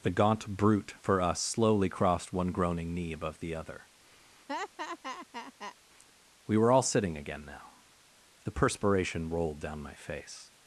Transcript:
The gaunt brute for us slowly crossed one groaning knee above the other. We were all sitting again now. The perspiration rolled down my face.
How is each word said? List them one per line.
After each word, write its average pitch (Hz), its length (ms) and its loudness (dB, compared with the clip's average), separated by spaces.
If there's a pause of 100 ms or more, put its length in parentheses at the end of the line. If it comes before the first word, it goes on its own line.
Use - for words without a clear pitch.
The - 80 2
gaunt 107 380 2 (100)
brute 101 420 4
for 95 220 2
us 87 200 0
slowly 107 460 2
crossed 90 460 0
one 90 180 0
groaning 85 420 0
knee 87 200 -4
above 78 260 -8
the 82 140 -6
other. 80 360 -10 (2500)
We 107 120 2
were 113 120 6
all 131 120 6
sitting 95 340 0
again 73 300 -10
now. 69 160 -16 (840)
The - 80 -6
perspiration 92 760 0
rolled 82 300 -2
down 76 220 -8
my 71 120 -14
face. - 580 -14 (140)